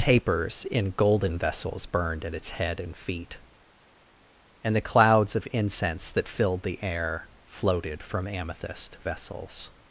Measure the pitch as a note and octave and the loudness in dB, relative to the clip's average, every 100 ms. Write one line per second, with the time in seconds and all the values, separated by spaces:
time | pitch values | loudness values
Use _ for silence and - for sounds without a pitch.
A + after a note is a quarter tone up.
0 | - B2 - E2 E2 - - B2 G2 - | 6 4 4 -2 0 -2 -2 -2 -2 2
1 | G#2 G#2 F#2+ F2 E2 - - - - F2 | 4 4 2 0 0 0 -2 -4 -2 0
2 | E2+ D#2+ E2+ D#2+ - - E2+ E2+ F2 D#2+ | -2 -4 -6 -4 -4 -2 -4 -4 -8 -10
3 | - F2 E2+ - - _ _ _ _ _ | -8 -8 -8 -16 -18 _ _ _ _ _
4 | _ _ _ _ _ _ A2+ G#2+ - A#2+ | _ _ _ _ _ _ 0 0 2 6
5 | A2 A2 G#2 A2 - A#2+ G#2 - F#2 E2 | 8 6 4 0 -2 -2 4 4 2 0
6 | - - - - G2+ F#2 F#2 - G2 E2+ | 0 0 -2 0 0 0 -4 -4 -4 -4
7 | E2 D#2+ - - - - G2 F2+ E2 D2+ | -4 -6 -10 -20 -20 -2 0 0 -2 -10
8 | - F#2 F#2+ G2 D#2+ D#2 D#2+ - - - | -6 -6 -4 -6 -8 -8 -8 -4 -4 -4
9 | F2+ - - - - - - - _ | -6 -2 -4 -4 -8 -8 -10 -14 _